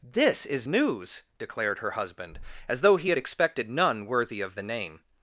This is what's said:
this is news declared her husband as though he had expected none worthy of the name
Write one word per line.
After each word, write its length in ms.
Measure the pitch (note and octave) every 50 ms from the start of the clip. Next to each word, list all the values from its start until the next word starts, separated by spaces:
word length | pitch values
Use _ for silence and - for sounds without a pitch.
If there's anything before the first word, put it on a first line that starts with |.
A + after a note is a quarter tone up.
| -
this 440 | B2 - A3+ D4+ B3+ - - -
is 200 | - C#3 C3 A2+
news 580 | C#3 E3 A#3 D4+ C4+ C3 G2 F2+ - - - - _ _ _
declared 400 | A2+ - - A#2+ A2 G#2 G2+ -
her 200 | - G2+ - A2
husband 400 | G2+ F2+ F2 - F2+ E2+ E2 - - - - - - -
as 140 | B2 B2+
though 120 | D#3 G3+ G3+
he 160 | F3 D3+ E3
had 100 | E3+
expected 540 | C3+ B2+ - - - E3+ D#3+ - C3+ A#2 G#2+
none 360 | B2 D3+ F#3 E3 A#2 A2 G#2
worthy 340 | G#2 B2+ B2 A#2 - A2+ G2+
of 160 | G2 F#2+ F#2+
the 80 | G#2+ G2
name 400 | G#2 A2+ A#2 G2 E2 D#2 D#2+ _ _ _ _